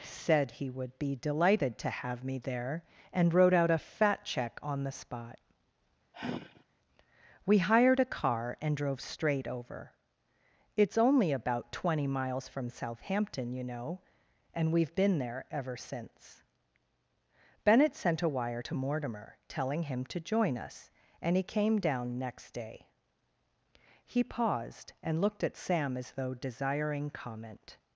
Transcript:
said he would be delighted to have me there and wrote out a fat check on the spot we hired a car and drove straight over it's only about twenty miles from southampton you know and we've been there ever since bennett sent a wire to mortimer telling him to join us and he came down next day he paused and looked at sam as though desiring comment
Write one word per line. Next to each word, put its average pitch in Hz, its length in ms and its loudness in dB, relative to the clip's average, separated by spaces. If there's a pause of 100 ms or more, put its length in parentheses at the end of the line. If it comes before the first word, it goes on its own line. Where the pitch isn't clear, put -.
said 147 500 0
he 139 180 -6
would 127 280 -8
be 139 180 -2
delighted 151 640 2
to 135 100 -2
have 123 340 -6
me 131 140 -4
there 127 460 -6 (300)
and 175 200 4
wrote 180 200 8
out 170 180 4
a 165 60 4
fat - 480 -2
check - 380 -4
on 139 200 -4
the 139 80 -4
spot 117 460 -12 (2000)
we 202 140 6
hired 240 400 6
a 254 60 4
car 120 560 -2
and 151 140 0
drove 139 260 -2
straight 143 460 -2
over 123 440 -10 (840)
it's 208 240 2
only 233 340 6
about 120 400 -2
twenty 156 340 0
miles 131 400 -2
from 123 220 -6
southampton 127 840 -4
you 127 140 -6
know 123 340 -6 (540)
and 160 180 0
we've 165 240 2
been 190 220 4
there 123 340 -4
ever 131 240 -4
since - 640 -12 (1200)
bennett 254 280 6
sent 165 280 0
a 165 80 2
wire 120 320 -2
to 123 160 -6
mortimer 135 640 -4 (120)
telling 147 360 -2
him 127 200 -4
to - 160 -8
join 170 380 0
us - 320 -12 (280)
and 175 160 0
he 185 80 2
came 214 380 0
down 123 380 -2
next - 320 -8
day - 380 -12 (1160)
he 247 180 0
paused 147 680 -4 (100)
and 160 160 0
looked 202 240 0
at 151 140 -2
sam 147 400 -2
as 123 140 -8
though 131 240 -4
desiring 143 720 -4
comment 110 680 -12 (160)